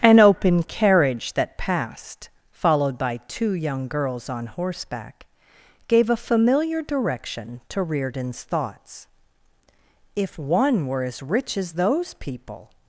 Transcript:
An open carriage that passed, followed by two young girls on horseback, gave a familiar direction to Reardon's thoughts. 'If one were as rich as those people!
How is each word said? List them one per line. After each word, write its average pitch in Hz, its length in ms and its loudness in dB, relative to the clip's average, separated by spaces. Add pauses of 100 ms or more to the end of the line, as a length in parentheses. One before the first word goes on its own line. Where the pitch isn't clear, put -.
An 226 160 10
open 190 440 6
carriage 156 680 2
that - 260 -4
passed, - 680 -6 (220)
followed 143 460 2
by 120 300 -4
two 220 240 -4
young 143 340 -4
girls 131 440 -4
on 120 160 -6
horseback, 120 800 -8 (640)
gave 233 200 4
a 240 80 2
familiar 277 680 2
direction 127 880 -6
to - 140 -4
Reardon's 135 640 -4
thoughts. - 640 -6 (1080)
'If 196 220 -4
one 175 480 2
were 131 180 -2
as 127 180 -6
rich 208 360 -2
as 175 160 -6
those 233 400 0
people! 110 580 -10 (160)